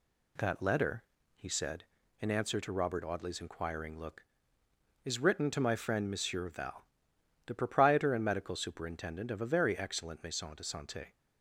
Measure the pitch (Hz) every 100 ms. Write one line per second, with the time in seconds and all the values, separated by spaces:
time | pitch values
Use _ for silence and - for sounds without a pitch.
0 | _ _ _ - 101 82 95 143 85 110
1 | _ _ _ _ 87 - 73 85 - _
2 | _ _ 107 107 110 107 104 95 87 87
3 | 85 85 87 85 85 - 85 80 78 78
4 | 80 - _ _ _ _ _ _ _ _
5 | 135 120 156 208 147 143 123 113 - 107
6 | 101 98 - 92 90 80 65 - _ _
7 | _ _ _ _ - 120 123 - 139 147
8 | 147 117 107 98 - 90 - - 82 85
9 | 85 82 120 101 117 165 147 92 95 -
10 | 85 82 85 - 82 78 - 82 71 -
11 | - _ _ _